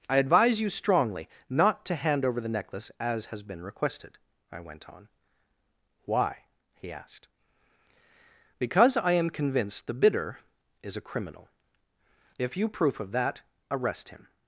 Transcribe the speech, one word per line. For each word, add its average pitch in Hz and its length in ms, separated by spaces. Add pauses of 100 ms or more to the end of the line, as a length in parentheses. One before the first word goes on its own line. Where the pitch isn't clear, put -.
'I 135 80
advise 190 420
you 220 100
strongly 117 600 (200)
not 170 360
to 180 100
hand 143 300
over 120 160
the 113 80
necklace 104 500
as 117 280
has 104 160
been 92 180
requested,' - 560 (340)
I 87 100
went 78 280
on. 95 200 (960)
'Why?' 110 400 (300)
he 87 160
asked. - 360 (1300)
'Because 190 400
I 185 140
am 170 180
convinced 131 580
the 123 60
bidder 120 460 (420)
is 101 160
a - 40
criminal.' 85 480 (920)
'If 127 180
you 208 120
proof 160 300
of 98 120
that, 123 320 (260)
arrest 123 400
him.' - 200 (180)